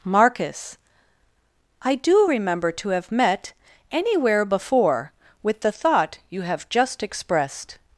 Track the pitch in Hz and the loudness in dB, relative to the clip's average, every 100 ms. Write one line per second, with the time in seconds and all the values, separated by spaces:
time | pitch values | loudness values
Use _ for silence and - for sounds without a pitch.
0 | 185 196 240 240 156 - - - _ _ | 2 4 4 2 -8 -8 -16 -20 _ _
1 | _ _ _ _ _ _ _ _ 254 269 | _ _ _ _ _ _ _ _ -4 -2
2 | 330 392 403 247 196 175 170 165 202 185 | 2 4 4 2 0 0 -2 -4 -4 -4
3 | - 233 226 196 - _ _ _ _ 311 | -2 0 2 0 -6 _ _ _ _ -4
4 | 453 392 247 208 202 190 - 262 185 123 | 0 0 2 2 0 -2 2 2 4 0
5 | 135 _ _ _ 208 214 214 - 330 269 | -4 _ _ _ -6 -2 -2 0 2 2
6 | 156 - _ 185 175 160 - 233 254 - | 0 -6 _ -8 -6 -6 -2 0 0 -4
7 | 214 - - 165 139 - - - _ | -10 -10 -2 0 0 -6 -18 -20 _